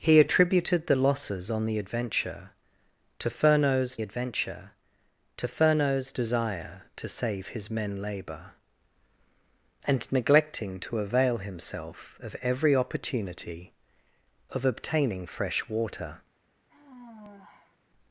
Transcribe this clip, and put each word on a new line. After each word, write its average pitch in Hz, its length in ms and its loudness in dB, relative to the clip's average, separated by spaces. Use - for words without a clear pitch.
He 156 180 8
attributed 175 680 4
the 139 80 6
losses 127 560 0
on 110 160 0
the 110 100 0
Adventure 101 760 -4
to - 100 -2
Furneaux's 139 720 4
Adventure 101 720 -6
to 123 100 -4
Furneaux's 143 640 2
desire 107 720 -2
to - 140 -6
save 101 380 -2
his 104 220 -8
men 104 300 -4
labour, 90 540 -8
and 135 240 0
neglecting 127 720 2
to 113 200 -4
avail 120 360 2
himself 90 840 -8
of 120 240 -10
every 135 320 2
opportunity 90 1000 -4
of 123 120 -4
obtaining 123 640 0
fresh - 460 -4
water. 87 500 -4